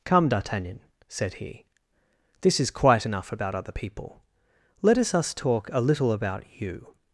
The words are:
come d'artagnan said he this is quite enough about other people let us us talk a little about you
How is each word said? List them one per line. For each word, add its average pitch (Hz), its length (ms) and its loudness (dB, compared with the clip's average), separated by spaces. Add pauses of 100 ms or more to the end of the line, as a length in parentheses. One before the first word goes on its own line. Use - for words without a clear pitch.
come 175 260 4
d'artagnan 98 500 -2 (300)
said 95 260 -6
he - 300 -14 (760)
this 180 180 2
is 127 100 0
quite 123 340 4
enough 101 280 -6
about 98 240 -6
other 95 160 -6
people - 520 -10 (600)
let 220 160 4
us 240 180 0
us 165 180 0
talk 117 380 -2
a 131 80 0
little 135 320 2
about 104 320 -4 (160)
you 95 360 -10 (180)